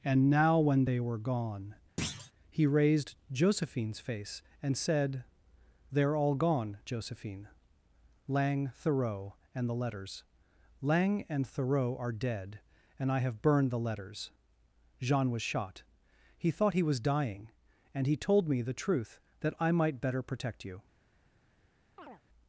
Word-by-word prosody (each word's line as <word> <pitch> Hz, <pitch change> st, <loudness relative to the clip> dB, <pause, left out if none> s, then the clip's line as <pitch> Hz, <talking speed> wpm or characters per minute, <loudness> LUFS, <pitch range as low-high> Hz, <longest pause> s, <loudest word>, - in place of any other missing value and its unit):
And 135 Hz, -1 st, +5 dB
now 155 Hz, +3 st, +7 dB
when 140 Hz, -4 st, +5 dB
they 130 Hz, -1 st, +1 dB
were 120 Hz, -1 st, -2 dB
gone, 110 Hz, -4 st, -4 dB, 0.7 s
he 155 Hz, -2 st, +3 dB
raised 150 Hz, 0 st, +4 dB, 0.2 s
Josephine's 140 Hz, -, +1 dB
face, 105 Hz, -5 st, -8 dB, 0.2 s
and 140 Hz, -3 st, -1 dB
said: 140 Hz, -5 st, 0 dB, 0.6 s
"They 145 Hz, +1 st, +3 dB
are 145 Hz, +2 st, +2 dB
all 145 Hz, -1 st, +3 dB
gone, 135 Hz, -10 st, 0 dB
Josephine 110 Hz, -4 st, -8 dB, 0.8 s
Lang, 140 Hz, 0 st, +1 dB
Thoreau, 120 Hz, -, -2 dB, 0.2 s
AND 125 Hz, -2 st, -2 dB
THE 120 Hz, -, -2 dB
LETTERS. 105 Hz, -5 st, -6 dB, 0.6 s
Lang 180 Hz, +8 st, +2 dB
and 140 Hz, -4 st, -1 dB
Thoreau 130 Hz, 0 st, 0 dB
are 120 Hz, -2 st, -4 dB
dead, 105 Hz, -3 st, -5 dB, 0.4 s
and 135 Hz, -1 st, 0 dB
I 135 Hz, 0 st, +2 dB
have 125 Hz, -4 st, -2 dB
burned 140 Hz, -3 st, +5 dB
the 120 Hz, -, -1 dB
letters. 105 Hz, -3 st, -6 dB, 0.7 s
Jean 135 Hz, 0 st, +2 dB
was 115 Hz, -1 st, -3 dB
shot. 95 Hz, -3 st, -4 dB, 0.5 s
He 170 Hz, -, +1 dB
thought 205 Hz, +6 st, +2 dB
he 185 Hz, +1 st, +3 dB
was 150 Hz, -5 st, +1 dB
dying, 115 Hz, -6 st, -1 dB, 0.4 s
and 135 Hz, -1 st, -1 dB
he 150 Hz, +2 st, +2 dB
told 200 Hz, +1 st, +3 dB
me 130 Hz, -4 st, +2 dB
the 130 Hz, +2 st, -4 dB
truth 130 Hz, -, -2 dB, 0.2 s
that 155 Hz, -, -2 dB
I 165 Hz, 0 st, +3 dB
might 155 Hz, -7 st, +2 dB
better 130 Hz, 0 st, -1 dB
protect 125 Hz, -4 st, -7 dB
you. 95 Hz, 0 st, -11 dB
130 Hz, 140 wpm, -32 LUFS, 115-150 Hz, 0.8 s, now